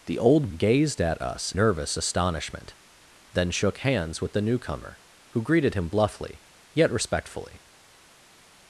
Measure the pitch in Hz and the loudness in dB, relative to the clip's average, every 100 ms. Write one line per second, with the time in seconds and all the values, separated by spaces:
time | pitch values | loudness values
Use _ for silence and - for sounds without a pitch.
0 | - 82 120 156 120 78 101 131 151 - | -4 2 6 6 2 0 2 4 2 0
1 | 85 78 62 - - 85 110 80 73 - | -2 0 -6 -6 -4 2 2 2 -4 -4
2 | - 92 90 80 - - - - - - | -2 0 0 -2 -8 -12 -16 -20 -20 -20
3 | - - - - 90 - 101 - 135 120 | -20 -20 -4 -2 0 0 0 0 0 0
4 | 82 - 90 104 104 120 - - - - | -2 -6 -4 -2 0 -2 -4 -8 -10 -20
5 | - - - 120 113 165 131 101 85 104 | -20 -20 -6 -6 2 2 2 0 -2 2
6 | 104 - - - - - - 147 160 107 | 0 0 -14 -14 -20 -20 -6 2 2 2
7 | - 82 - - - - - - - - | -2 -4 -4 -14 -14 -18 -20 -20 -20 -20
8 | - - - - - - | -20 -20 -20 -20 -20 -20